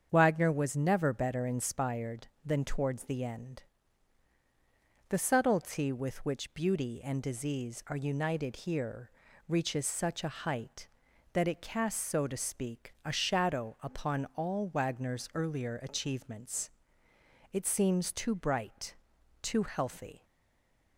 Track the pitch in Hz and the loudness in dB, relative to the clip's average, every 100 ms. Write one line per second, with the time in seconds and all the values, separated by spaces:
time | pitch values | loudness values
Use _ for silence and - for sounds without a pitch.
0 | _ 165 160 156 165 147 143 143 156 196 | _ 8 8 8 4 4 2 2 4 4
1 | 156 117 127 123 123 123 - - 131 117 | 4 2 0 0 0 0 -2 -2 -2 -2
2 | 117 113 - _ 151 147 139 - 135 127 | -4 -8 -12 _ 0 0 2 2 2 -2
3 | - 131 123 113 123 127 - _ _ _ | -4 -4 -2 -6 -12 -14 -18 _ _ _
4 | _ _ _ _ _ _ _ _ _ _ | _ _ _ _ _ _ _ _ _ _
5 | _ 196 - 254 254 190 - - 139 123 | _ -2 4 4 6 4 2 -2 0 0
6 | 135 - 147 135 - 151 175 185 123 117 | -4 -2 -2 -2 -6 -2 0 2 0 -4
7 | 135 139 135 117 147 139 120 117 - 143 | -4 -2 -2 -4 -2 -2 -4 -8 -6 -4
8 | 143 139 156 160 139 - 180 160 117 110 | -2 0 0 0 -4 -6 -4 -2 -2 -6
9 | 127 _ - - - 170 160 151 139 - | -16 _ -20 -20 -2 0 0 -2 -2 -2
10 | 175 - 156 - 170 127 110 - - _ | -2 -2 -6 -4 -2 -2 -4 -14 -18 _
11 | _ _ _ 175 170 - - 226 220 - | _ _ _ 2 2 0 -6 -2 0 -2
12 | - 160 139 - - - 123 117 - - | 0 0 0 -2 -6 -4 -6 -6 -16 -10
13 | 151 - - 185 180 139 113 - 135 - | -4 -2 2 4 2 0 -4 -8 -8 -4
14 | 151 139 139 - 170 202 202 151 131 127 | -2 0 -2 -2 -2 -2 -2 0 0 0
15 | 127 123 - 160 160 147 120 117 131 - | -4 -4 -4 -2 -2 -2 -4 -4 -6 -4
16 | 147 131 - 110 123 - - _ _ _ | -2 -4 -6 -14 -8 -6 -6 _ _ _
17 | _ _ _ - - 196 - - 190 180 | _ _ _ -20 -4 -2 0 4 6 4
18 | 175 - - 196 151 131 107 - - - | 2 -2 -2 0 2 0 -2 -12 -14 -14
19 | _ _ _ _ - 226 202 - 131 - | _ _ _ _ 0 2 2 0 -2 -4
20 | 104 - _ _ _ _ _ _ _ | -14 -14 _ _ _ _ _ _ _